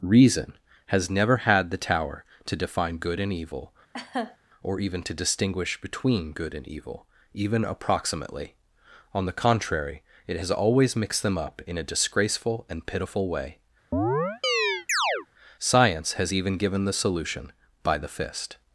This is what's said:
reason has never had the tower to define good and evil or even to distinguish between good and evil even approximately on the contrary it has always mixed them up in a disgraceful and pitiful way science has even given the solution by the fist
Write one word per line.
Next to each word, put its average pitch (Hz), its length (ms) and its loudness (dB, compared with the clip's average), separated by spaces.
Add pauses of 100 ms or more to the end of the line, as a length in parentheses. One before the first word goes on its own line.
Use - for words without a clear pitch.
reason 107 520 6 (340)
has 92 240 2
never 107 260 4
had 98 320 4
the 92 80 -4
tower 80 480 -2 (200)
to - 100 -4
define 85 420 -2
good 85 220 -2
and 98 140 -2
evil 76 400 -8 (880)
or - 160 -2
even 87 240 -2
to - 100 -6
distinguish 92 680 -2
between 98 520 0
good 78 260 -6
and 71 120 -10
evil - 380 -12 (280)
even 104 320 0
approximately - 920 -4 (580)
on 95 120 0
the 90 100 -4
contrary 80 680 0 (220)
it 92 120 -4
has 90 140 -4
always 120 440 4
mixed - 260 -2
them 98 160 0
up - 300 -6
in 87 100 -6
a 80 60 -4
disgraceful - 880 -2
and 82 160 -8
pitiful 95 420 -2
way 73 300 -4 (2000)
science 101 560 2
has 90 180 -2
even 95 240 0
given 98 300 0
the 98 80 0
solution 80 580 -4 (300)
by 78 160 2
the 73 100 -8
fist - 480 -8 (180)